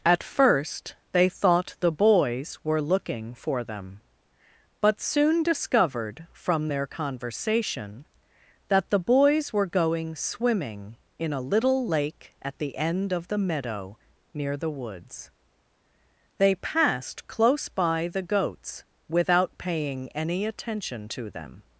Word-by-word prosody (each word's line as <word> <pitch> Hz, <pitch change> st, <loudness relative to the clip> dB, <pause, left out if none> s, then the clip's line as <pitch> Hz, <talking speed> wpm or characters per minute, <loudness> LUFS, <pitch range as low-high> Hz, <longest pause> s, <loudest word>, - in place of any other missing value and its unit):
At 175 Hz, 0 st, +5 dB
first 210 Hz, -, +2 dB, 0.2 s
they 180 Hz, 0 st, +5 dB
thought 180 Hz, -1 st, +2 dB
the 175 Hz, -1 st, +3 dB
boys 155 Hz, -, +3 dB
were 155 Hz, 0 st, +1 dB
looking 125 Hz, -9 st, -2 dB
for 125 Hz, 0 st, -3 dB
them; 100 Hz, -3 st, -10 dB, 0.8 s
but 210 Hz, 0 st, +4 dB
soon 310 Hz, +3 st, +3 dB
discovered 165 Hz, -, +1 dB
from 155 Hz, -3 st, -1 dB
their 140 Hz, -1 st, -2 dB
conversation 135 Hz, -, -3 dB, 0.6 s
that 195 Hz, -1 st, +3 dB
the 200 Hz, -, +4 dB
boys 285 Hz, -, +4 dB
were 205 Hz, -2 st, +2 dB
going 165 Hz, -3 st, 0 dB
swimming 135 Hz, -, -2 dB, 0.2 s
in 160 Hz, -2 st, -3 dB
a 135 Hz, -, -3 dB
little 250 Hz, -, +2 dB
lake 155 Hz, -7 st, -3 dB
at 140 Hz, 0 st, -7 dB
the 145 Hz, -3 st, -4 dB
end 180 Hz, +6 st, -1 dB
of 175 Hz, -1 st, -2 dB
the 210 Hz, +2 st, -3 dB
meadow 120 Hz, -, -3 dB, 0.4 s
near 145 Hz, -1 st, -3 dB
the 160 Hz, +2 st, -3 dB
woods. 115 Hz, -, -10 dB, 1.1 s
They 195 Hz, 0 st, +5 dB
passed 320 Hz, -, 0 dB
close 245 Hz, +5 st, +2 dB
by 165 Hz, -2 st, 0 dB
the 190 Hz, +2 st, -3 dB
goats 195 Hz, +2 st, -3 dB, 0.2 s
without 175 Hz, +2 st, +2 dB
paying 145 Hz, -7 st, -4 dB
any 170 Hz, +6 st, -3 dB
attention 210 Hz, -, -5 dB
to 110 Hz, -1 st, -6 dB
them. 80 Hz, -5 st, -13 dB
165 Hz, 130 wpm, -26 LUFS, 135-200 Hz, 1.1 s, At